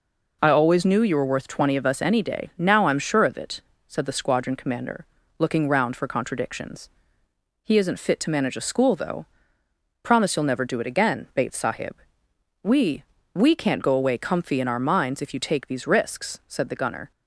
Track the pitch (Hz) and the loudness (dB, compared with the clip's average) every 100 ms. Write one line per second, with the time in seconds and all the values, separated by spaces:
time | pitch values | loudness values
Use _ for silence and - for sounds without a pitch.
0 | _ _ _ _ 156 147 160 175 185 196 | _ _ _ _ 4 6 6 4 4 2
1 | 226 147 135 135 - - 143 139 131 135 | 2 2 0 -2 -2 -2 0 2 0 0
2 | 165 226 175 - - - 175 214 175 139 | 0 0 -2 -6 -8 -2 2 4 4 0
3 | - 220 156 - 76 - _ _ _ - | 0 2 2 -2 -12 -14 _ _ _ -6
4 | 139 - - 127 131 131 139 120 127 - | -4 -4 -2 -2 -2 -6 -4 -6 -6 -10
5 | - _ _ _ 160 160 143 139 123 127 | -14 _ _ _ 0 0 2 2 2 -2
6 | 135 120 117 123 - - - - - _ | -4 -4 -4 -4 -6 -8 -12 -12 -18 _
7 | _ _ _ _ _ _ - 214 180 156 | _ _ _ _ _ _ 2 2 2 -2
8 | - - - 147 131 113 - - 262 - | -2 -2 0 0 -2 -4 -4 2 2 2
9 | - - - _ _ _ _ _ _ _ | -4 -8 -10 _ _ _ _ _ _ _
10 | - 233 196 - 147 123 127 123 117 123 | 2 4 4 0 0 0 -2 -4 -2 0
11 | 214 135 - - 127 - 117 - - - | 0 0 -4 -2 -2 -2 -4 -4 -10 -12
12 | _ _ _ _ _ _ 185 277 196 139 | _ _ _ _ _ _ 0 2 2 -2
13 | _ _ _ 170 269 330 214 117 143 135 | _ _ _ 2 2 4 0 0 2 2
14 | 135 120 - 175 - 135 127 120 135 185 | 2 -2 0 -2 0 -2 0 0 2 2
15 | 131 135 143 - - 160 - 131 - 202 | 0 -4 -8 -8 -2 -4 -2 -8 0 0
16 | - - - - _ - 135 131 131 82 | 0 -10 -12 -14 _ -6 -6 -4 -6 -6
17 | - _ | -14 _